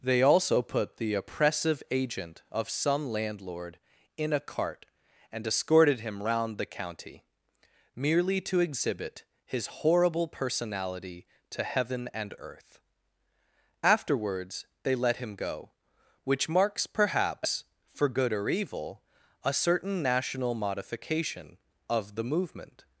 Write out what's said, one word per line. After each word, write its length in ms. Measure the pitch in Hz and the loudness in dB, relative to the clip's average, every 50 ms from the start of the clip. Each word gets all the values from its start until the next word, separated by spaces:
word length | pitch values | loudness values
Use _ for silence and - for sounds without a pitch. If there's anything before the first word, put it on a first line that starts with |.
| - | 2
They 200 | 127 127 123 127 | 4 4 6 8
also 400 | 139 156 185 - - - 123 120 | 8 6 6 6 4 2 2 2
put 340 | - - 120 104 - _ | 2 0 -2 -2 -2 _
the 160 | _ 117 107 104 | _ -2 0 0
oppressive 720 | 98 - - - - 151 151 147 - - 160 156 143 - _ | 0 -2 -4 0 2 2 2 2 2 0 0 0 -2 -4 _
agent 500 | 131 131 131 123 - 98 90 85 82 - _ _ | -2 -2 -2 -2 -4 -8 -8 -10 -12 -18 _ _
of 200 | 104 107 110 - | -4 -4 -4 -2
some 400 | - - - 143 139 147 151 131 | -4 -2 0 0 0 0 0 -2
landlord 680 | 110 107 110 107 107 98 98 92 87 87 87 87 85 _ _ _ _ _ _ _ _ | -2 -2 -2 -2 -4 -6 -8 -8 -6 -6 -8 -10 -12 _ _ _ _ _ _ _ _
in 160 | - 151 156 151 | -4 -2 0 0
a 60 | 143 | -2
cart 480 | - - - - 101 85 78 _ - _ _ _ _ _ _ _ _ _ | -2 -4 -4 -2 -2 -2 -4 _ -18 _ _ _ _ _ _ _ _ _
and 140 | - 113 107 | -8 -4 -2
escorted 540 | 110 - - - - 160 160 160 151 135 113 | -2 -2 -2 2 6 8 8 8 8 4 2
him 240 | 110 113 101 101 104 | -2 -6 -4 -2 0
round 340 | 110 117 117 113 113 110 | 0 2 2 0 -2 -2
the 80 | 101 104 | -6 -6
county, 580 | - - - 95 87 85 - - 78 69 - _ _ _ _ _ _ _ _ _ _ _ _ _ _ _ | -6 -6 -8 -6 -6 -8 -10 -12 -14 -14 -14 _ _ _ _ _ _ _ _ _ _ _ _ _ _ _
merely 460 | 120 135 151 160 170 180 185 196 190 | -2 0 2 4 4 4 2 0 -2
to 180 | 190 - 185 180 | -2 0 2 2
exhibit 680 | 175 160 139 - - 117 98 87 90 78 _ - _ _ _ _ _ | 2 2 0 -2 -2 -2 -2 -2 -6 -8 _ -12 _ _ _ _ _
his 220 | _ - 120 - - - - | _ -4 -4 -4 -6 -10 2
horrible 460 | - 151 170 175 175 175 156 165 170 | 4 4 6 6 4 4 2 0 -2
personality 1000 | 160 - - 135 127 - - 120 110 104 98 95 92 92 92 92 92 87 87 - _ _ _ _ _ | -2 -2 -4 -4 -2 -2 -4 -4 -4 -4 -4 -4 -4 -4 -6 -8 -8 -10 -12 -14 _ _ _ _ _
to 120 | - - 110 | -6 -6 -4
heaven 460 | - - 131 123 117 131 123 120 123 - | -2 0 -2 -2 -2 -4 -6 -6 -6 -6
and 200 | 110 107 101 - - | -6 -6 -6 -8 -12
earth. 400 | 67 76 73 - _ _ - - _ _ _ _ _ _ _ _ _ _ _ _ _ _ _ _ _ _ _ _ - | -12 -14 -14 -16 _ _ -20 -20 _ _ _ _ _ _ _ _ _ _ _ _ _ _ _ _ _ _ _ _ 4
Afterwards 840 | 175 208 220 - - 147 117 107 101 95 92 92 92 - - - _ _ _ _ | 4 4 4 4 0 0 2 2 -2 -2 -4 -6 -8 -10 -14 -14 _ _ _ _
they 120 | 135 131 | -2 0
let 220 | 123 123 120 120 | 2 2 0 0
him 180 | - 123 107 104 | 0 -4 -10 -6
go, 340 | 95 98 87 78 78 - _ _ _ _ _ _ _ _ _ _ _ _ | -6 -6 -6 -6 -8 -10 _ _ _ _ _ _ _ _ _ _ _ _
which 260 | 131 135 135 - - | -2 0 0 0 2
marks 380 | 160 180 196 208 - - - | 4 4 4 4 0 -6 -6
perhaps, 760 | - _ - 208 196 - 123 98 87 78 - - - - - - _ _ _ _ | -4 _ 2 2 2 4 0 0 0 -2 -2 -4 -4 -4 -4 -8 _ _ _ _
for 220 | _ _ - 147 139 | _ _ 0 0 0
good 240 | 110 135 131 120 110 | 2 0 0 0 0
or 160 | 101 101 117 | 0 0 -2
evil, 540 | 156 208 202 139 - 82 76 80 98 - _ _ _ _ _ _ _ _ - | -2 -2 -4 -4 -6 -6 -6 -8 -10 -12 _ _ _ _ _ _ _ _ -2
a 100 | 143 139 | -2 0
certain 480 | - - 170 175 - - 196 196 185 | 2 2 2 2 2 0 -4 -4 0
national 540 | 151 131 123 127 131 - - 131 127 123 120 | 0 2 0 0 0 -2 -4 -2 -2 -2 0
modification 1000 | 113 104 101 98 98 98 - 120 - - - 160 160 160 - - - 78 76 82 _ _ _ _ _ _ - | 0 -2 -2 -2 -4 -6 -6 -8 -8 -4 -4 -2 -2 -2 -4 -6 -10 -14 -16 -20 _ _ _ _ _ _ -2
of 260 | 120 113 101 104 104 | -2 -2 -2 -2 -6
the 80 | 113 113 | -4 -2
movement. 640 | 123 147 175 190 - _ 90 - - _ - _ _ _ _ | 0 0 -2 -2 -4 _ -14 -14 -14 _ -20 _ _ _ _